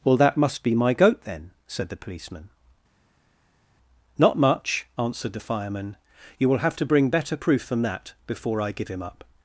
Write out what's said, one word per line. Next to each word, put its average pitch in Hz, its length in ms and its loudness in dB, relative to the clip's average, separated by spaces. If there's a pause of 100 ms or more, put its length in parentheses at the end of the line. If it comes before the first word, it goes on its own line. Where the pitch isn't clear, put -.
"Well 131 140 6
that 143 200 4
must 147 260 0
be 117 100 2
my 120 200 2
goat, 202 300 4
then," 85 280 -12 (160)
said - 220 -6
the 98 60 -8
policeman. 90 540 -14 (1700)
"Not 156 220 4
much!" - 480 0 (120)
answered 120 340 -4
the 107 80 -10
fireman. 101 580 -6 (420)
"You 131 100 2
will 131 100 2
have 156 180 -2
to 147 100 -4
bring 139 240 4
better 156 260 -2
proof 143 320 0
than 117 140 0
that - 320 -6 (120)
before 110 340 -4
I 104 120 -4
give - 160 -8
him 92 140 -8
up." - 220 -14 (200)